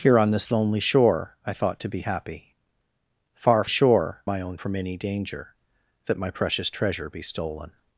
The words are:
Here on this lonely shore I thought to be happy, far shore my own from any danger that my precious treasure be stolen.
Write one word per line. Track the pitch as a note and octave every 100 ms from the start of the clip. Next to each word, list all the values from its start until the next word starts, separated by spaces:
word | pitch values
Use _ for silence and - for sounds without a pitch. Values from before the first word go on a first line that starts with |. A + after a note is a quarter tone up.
Here | C#3+ A#2+
on | G#2+
this | G#2+ -
lonely | A2+ G#2+ G#2+
shore | - C#3 A#2 E2 E2+ _
I | -
thought | F#2 F#2+ F2
to | G2+
be | F#2+
happy, | G#2+ F#2 - E2 _ _ _ _ _ _ _ _ _
far | _ - A2+ G2
shore | - C3+ A2 D#2+ -
my | - G2
own | F2+ F2
from | G2
any | F#2+ F#2 F#2
danger | G2+ G2+ F#2+ C#2+ C#2 _ _ _ _ _ -
that | -
my | F#2
precious | - F#2 - F#2
treasure | - G#2 E2+ D#2
be | E2+
stolen. | - - D#2+ D2+ D2+ _ _